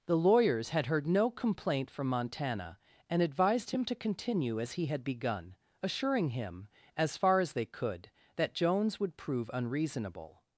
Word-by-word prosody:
The 170 -1 +4
lawyers 185 - +5
had 160 -5 0
heard 155 0 +1
no 200 +8 +4
complaint 205 - -1
from 140 -2 -4
Montana, 120 - -3 0.3
and 170 +1 +2
advised 185 - +3
him 255 -1 0
to 245 - -2
continue 190 - -2
as 115 +1 -4
he 170 -2 -2
had 145 -3 -3
begun, 115 -9 -4 0.3
assuring 240 - +1
him, 105 -6 -7 0.3
as 160 -2 +1
far 190 -1 +6
as 175 -5 -1
they 120 -4 -1
could, - - -6 0.3
that - - 0
Jones 195 +5 +2
would 195 -6 -3
prove 125 -6 -4
unreasonable. 125 - -4
150 Hz, 165 wpm, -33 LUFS, 120-190 Hz, 0.3 s, far